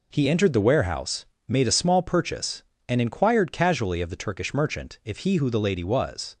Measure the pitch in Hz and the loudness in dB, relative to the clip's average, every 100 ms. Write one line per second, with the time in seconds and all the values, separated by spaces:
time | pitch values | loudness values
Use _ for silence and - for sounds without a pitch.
0 | _ - 135 160 196 113 101 151 95 71 | _ 0 2 4 4 4 4 4 2 -4
1 | 67 - - _ - 131 117 - 175 185 | -6 -10 -12 _ -2 0 2 2 2 2
2 | 175 175 - 123 - - _ _ - 123 | 2 -2 -2 -6 -8 -10 _ _ -4 -2
3 | 117 - 202 240 180 - 175 147 101 87 | 0 0 2 2 0 0 0 2 0 -2
4 | 87 92 - 95 92 135 151 - 67 - | -4 -4 -8 -6 -4 -2 -2 -4 -10 -14
5 | - 101 185 190 131 113 104 92 87 123 | -12 -4 0 0 2 2 0 0 0 0
6 | 78 - - - | -2 -6 -12 -12